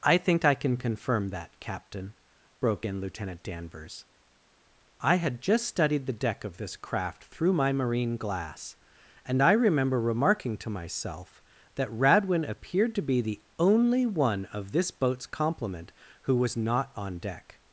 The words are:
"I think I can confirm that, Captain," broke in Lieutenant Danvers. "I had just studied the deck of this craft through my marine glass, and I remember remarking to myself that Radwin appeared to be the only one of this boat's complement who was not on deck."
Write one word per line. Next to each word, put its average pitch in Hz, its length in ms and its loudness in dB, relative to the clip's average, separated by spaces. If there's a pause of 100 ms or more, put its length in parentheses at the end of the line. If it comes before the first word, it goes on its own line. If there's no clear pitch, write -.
"I 165 140 4
think 175 260 2
I 143 120 4
can 127 220 0
confirm 117 500 -2
that, 87 320 -10
Captain," 104 560 -10 (440)
broke 107 280 0
in 98 160 -4
Lieutenant 95 420 -8
Danvers. 85 640 -10 (960)
"I 151 160 4
had 151 240 -2
just 226 260 2
studied 147 400 0
the 131 60 -2
deck 110 320 -2
of 90 120 -8
this 101 200 -8
craft - 480 -6
through 175 280 0
my 139 200 2
marine 120 440 0
glass, 92 600 -6 (480)
and 131 180 2
I 151 80 6
remember 147 500 4
remarking 117 580 2
to 110 120 -6
myself 85 720 -8 (320)
that 123 160 -2
Radwin 160 580 4
appeared 214 460 -2
to 190 80 0
be 131 180 2
the 107 220 -4 (160)
only 240 480 4
one 123 400 0
of 98 240 -8
this 165 220 0
boat's 127 340 -2
complement 104 640 -4 (320)
who 131 140 2
was 120 180 0
not 117 400 -2
on 98 240 -6
deck." - 400 -10 (140)